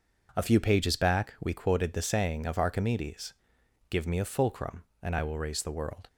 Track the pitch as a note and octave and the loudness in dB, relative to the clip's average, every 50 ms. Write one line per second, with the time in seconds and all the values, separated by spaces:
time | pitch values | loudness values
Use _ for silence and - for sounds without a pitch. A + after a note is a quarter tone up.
0 | _ _ _ _ _ _ - - - - A2+ G#2+ - G#2+ G#2 G2 F2 F2+ - - | _ _ _ _ _ _ -4 -4 4 6 6 6 6 6 4 4 4 2 0 2
1 | F2+ F2+ F2+ F#2+ G#2+ - - - - F2+ F2 - - G2 F#2 F2 F2+ E2 - F2 | 4 4 4 2 0 -4 -8 -6 -6 -4 -4 -2 2 2 2 2 2 0 -2 -4
2 | - - - G#2+ G2+ F2 D#2+ D#2 D2+ E2+ E2+ F2+ E2+ F2+ - G2 G2 A#2 A#2+ G2+ | -2 0 0 2 2 0 0 -2 -4 -4 0 0 0 0 0 0 0 0 0 -2
3 | D2+ D2 - - - - - _ _ _ _ _ _ _ _ _ _ _ - F2 | -4 -8 -8 -10 -14 -14 -14 _ _ _ _ _ _ _ _ _ _ _ -2 -2
4 | D#2 E2+ E2+ F2+ G2+ - - - C3+ A#2 - - - - - E2+ - _ _ _ | 0 0 0 0 -2 -2 0 0 0 0 0 -4 -8 -8 -8 -12 -18 _ _ _
5 | - F2 F2 D#2 D#2 D2+ D#2 D#2 D#2 D2+ D2+ - - D#2 D2+ D#2+ D#2 D2+ - - | -6 -4 -2 -2 -2 -2 -4 -4 -4 -4 -4 -6 -6 -6 -6 -4 -6 -6 -6 -10
6 | - - _ | -18 -20 _